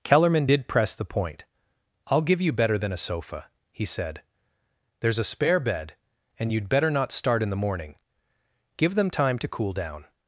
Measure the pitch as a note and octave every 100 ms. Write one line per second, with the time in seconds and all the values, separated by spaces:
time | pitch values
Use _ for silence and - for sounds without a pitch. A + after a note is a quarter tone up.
0 | - D3 E3+ E3 C3+ C#3+ B2 B2 A2 -
1 | F#2+ G#2+ E2+ - - _ _ _ _ _
2 | - C#3 E3 F3+ F3+ A#2 A2+ G#2 G2 F2+
3 | - E2+ - D#2 - _ _ - G#2 -
4 | E2 D#2 _ _ _ _ _ _ _ _
5 | A#2 A2+ A2+ - D3+ F3+ A#2 E2+ D#2 -
6 | _ _ _ _ A2+ A2 G2 C3+ D#3 C#3+
7 | B2+ - C3 A#2 G#2+ G2 G2+ F#2 D#2 -
8 | _ _ _ _ _ _ _ - E3 G3
9 | G3 - C3+ B2 - - G#2 F#2 E2 D2+
10 | - _